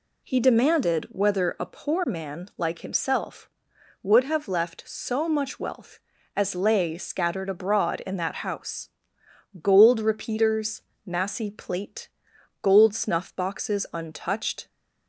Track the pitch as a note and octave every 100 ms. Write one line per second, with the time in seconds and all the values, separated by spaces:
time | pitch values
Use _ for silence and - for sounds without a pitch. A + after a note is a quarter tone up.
0 | _ _ - B3+ B3+ A3+ C4+ E4 F3+ E3
1 | - - G#3 F#3+ F3+ - F3+ - - E4+
2 | D#4+ E3+ D3+ D#3 F#3 - E3 F3 - -
3 | - B3+ - - - _ _ _ - _
4 | F#3+ A3 C4+ D#4 C#4 F3+ F3 - - -
5 | - B3+ E4 D4+ C#4 - - - - -
6 | _ _ _ - G3 F3+ G3+ A3 E3+ E3
7 | - - F3 F#3 F#3+ F3 F3+ G#3 E3 C#3+
8 | - G3 E3 - G3+ E3 - - - _
9 | _ _ _ - _ F3 G3+ G3 A3 A3+
10 | G#3+ G#3+ - A3 A3 A3 G#3+ - _ _
11 | - F3 G3+ - G#3+ G#3 - F3+ G3+ -
12 | - _ _ _ _ _ G3 G3 A3 G#3+
13 | - E3+ - - F#3 G3+ - G3+ - F3
14 | - - - A3 - - - _ _ _